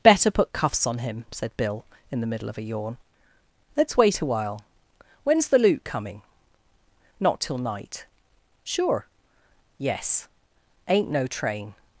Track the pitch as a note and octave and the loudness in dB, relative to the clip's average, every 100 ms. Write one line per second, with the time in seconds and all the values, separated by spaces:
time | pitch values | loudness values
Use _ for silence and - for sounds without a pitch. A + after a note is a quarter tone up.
0 | A3+ G3+ G#3+ G#3 - - D3 - B2 A#2+ | 8 6 2 0 -2 0 -2 0 -4 -4
1 | A#2+ A2 A2+ - A#2 - A2 G#2 - - | -6 -8 -12 -8 -8 -2 -2 -4 -12 -20
2 | _ B2+ A2+ A2+ A2 A2 A2 A2 G#2+ A#2+ | _ -4 -4 -4 -6 -8 -8 -6 -8 -10
3 | _ _ _ _ _ _ _ - D#4 - | _ _ _ _ _ _ _ 0 2 6
4 | G#3+ F3+ D3 A2+ G#2 G#2 _ _ _ _ | 4 4 -2 -2 -4 -8 _ _ _ _
5 | - _ C#4 D#4+ D4+ C4 A3 D#3 - A#2 | -20 _ 2 2 4 6 6 2 -4 -8
6 | G#2 G2+ _ _ _ _ _ _ _ _ | -8 -12 _ _ _ _ _ _ _ _
7 | _ _ F#3+ - - C3 A#2+ G2+ - - | _ _ 0 0 -6 -4 -4 -6 -10 -16
8 | - _ _ _ _ _ - - F4+ B2 | -16 _ _ _ _ _ -8 -2 0 -2
9 | - _ _ _ _ _ _ _ C3+ G2 | -4 _ _ _ _ _ _ _ -4 -4
10 | - - - _ _ _ _ _ - G3+ | -4 -8 -8 _ _ _ _ _ 0 0
11 | G3 D3 C3 - B2 G#2+ G#2 - _ _ | 0 -2 -4 -4 -4 -4 -10 -16 _ _